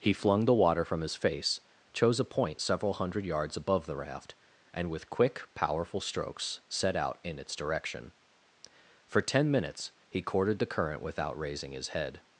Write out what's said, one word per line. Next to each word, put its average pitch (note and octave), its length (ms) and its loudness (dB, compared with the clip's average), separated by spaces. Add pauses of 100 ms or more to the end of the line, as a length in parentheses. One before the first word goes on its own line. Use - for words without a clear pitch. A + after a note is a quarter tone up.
He G2+ 120 4
flung G#2 340 4
the B2+ 80 8
water E2+ 320 6
from E2 160 -2
his D#2 120 -4
face, - 460 -2 (320)
chose A#2+ 280 4
a B2+ 40 2
point G2 380 -2
several G2 340 0
hundred G2 320 -2
yards D2+ 300 -2
above F2+ 300 0
the D2 100 -6
raft, C#2 400 -10 (360)
and E2+ 200 -2
with - 180 -8
quick, - 460 2
powerful E2 440 -2
strokes - 680 -6
set - 260 0
out C#2 300 -2
in D#2+ 140 -6
its - 180 -10
direction. D2+ 560 -6 (960)
For G#2 160 4
ten D3 280 4
minutes A#2 420 -2 (180)
he F#2 100 -2
courted G2 380 0
the A#2+ 80 0
current D2+ 340 -2
without D2+ 380 -4
raising D2 340 -6
his C2+ 160 -8
head. C#2+ 320 -6 (200)